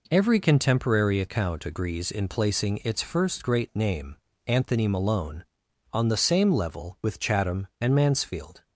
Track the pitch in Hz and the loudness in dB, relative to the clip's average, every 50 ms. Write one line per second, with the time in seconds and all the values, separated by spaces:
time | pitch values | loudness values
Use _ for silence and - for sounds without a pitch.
0 | _ - 160 185 202 226 233 214 - 165 151 131 - 139 127 131 - 127 110 107 | _ 2 2 2 4 4 2 4 4 4 4 4 4 4 2 2 2 2 2 4
1 | 107 101 98 98 95 - - 117 101 90 82 78 - 85 82 - 90 87 85 85 | 4 4 2 0 0 -2 -2 -2 -2 -2 -2 -4 -6 -8 -6 -4 -4 -4 -2 -4
2 | 87 - - 104 101 92 - - 107 104 98 - - 104 104 104 - 113 110 - | -6 -6 -4 -4 -4 -2 0 0 0 0 0 0 -2 -2 -4 -2 -4 -4 -4 -4
3 | - - - 165 185 180 - - - - 120 120 117 - _ 104 110 104 92 76 | -8 -4 -2 0 0 0 -2 -4 -2 0 0 0 -2 -2 _ -2 0 0 0 -2
4 | 67 69 73 _ _ _ _ _ _ - 117 127 131 - 127 117 110 104 98 95 | -6 -12 -16 _ _ _ _ _ _ -2 0 0 0 0 0 0 2 0 0 0
5 | 95 101 110 98 80 78 76 80 - _ _ _ _ _ _ _ _ _ - 113 | 0 0 0 0 -2 -6 -10 -12 -16 _ _ _ _ _ _ _ _ _ -2 0
6 | 117 113 110 - - - 170 185 202 202 175 110 85 82 - - 82 90 - _ | 0 0 0 0 0 0 2 2 2 2 2 0 0 -4 -6 -10 -12 -12 -12 _
7 | - 110 - - - - 110 98 98 90 90 95 98 - _ _ 117 123 135 143 | -4 -4 -4 -4 -4 0 0 0 0 0 -2 -4 -6 -8 _ _ -2 0 2 2
8 | 143 143 139 - - - 92 80 80 - - - _ _ _ | 2 2 0 -2 -4 -6 -8 -10 -10 -12 -20 -20 _ _ _